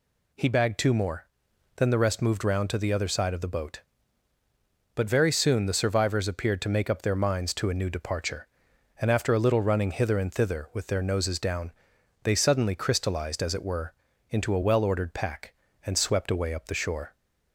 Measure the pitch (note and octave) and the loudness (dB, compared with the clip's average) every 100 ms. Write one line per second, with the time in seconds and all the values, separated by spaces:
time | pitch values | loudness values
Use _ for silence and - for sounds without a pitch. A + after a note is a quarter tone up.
0 | _ _ _ - C#3 B2 A#2+ G#2+ C3+ A#2 | _ _ _ -2 0 2 2 2 2 2
1 | F#2+ E2 _ _ _ _ _ - B2+ A#2+ | 0 -4 _ _ _ _ _ 0 2 4
2 | A2+ - A#2 G#2 G#2 G2 G2+ A2 G#2 G2+ | 2 2 0 0 0 0 0 -2 0 0
3 | G2 - F#2 F2+ F2+ F2 D2+ - _ _ | 0 0 -2 -2 -4 -6 -8 -12 _ _
4 | _ _ _ _ _ _ _ _ _ - | _ _ _ _ _ _ _ _ _ -4
5 | A2 B2+ D#3+ - D3+ A#2+ G2 - A2+ A2 | 0 2 2 2 2 2 2 0 2 2
6 | G#2+ G#2+ G2 F2+ A2+ G2 G#2 G#2 G#2 G#2+ | 2 0 -2 -2 -2 0 0 0 0 -2
7 | G#2 G2 G2+ F#2 F2+ - G2+ F#2 F#2 E2+ | 0 0 0 0 -4 -2 -2 -2 -2 -4
8 | - F2 - - - _ _ _ _ - | -4 -6 -4 -10 -14 _ _ _ _ -4
9 | A2+ A#2 - A2+ B2 A#2 G#2 G#2+ G2 - | 2 2 2 2 4 4 4 2 0 0
10 | A#2 G#2 F#2+ - G#2+ D#2+ D2+ G#2+ - F#2+ | 0 0 -2 0 -2 -2 -6 -10 -4 -2
11 | F#2+ G2 F#2 F2 F#2+ F2 E2+ _ _ _ | 0 -2 -2 -2 -2 -4 -8 _ _ _
12 | _ _ - G#2 - C3+ A2 F#2 - A#2+ | _ _ 0 2 4 4 2 0 -2 0
13 | - E2+ D#2 D2+ F2 F2+ F#2+ F2 D#2+ _ | 0 -4 -4 -4 -4 -4 -4 -4 -6 _
14 | _ _ _ A2+ G2+ F#2+ F#2+ A2 G#2 F#2 | _ _ _ -4 0 2 4 2 2 0
15 | F2 - E2+ D2+ - _ _ _ - F#2+ | -4 -4 -6 -6 -16 _ _ _ -4 -2
16 | - G2+ - F2+ E2 D#2+ - - - D#2 | 2 0 0 -2 -2 -4 -6 -6 -4 -4
17 | C#2+ _ _ _ _ | -8 _ _ _ _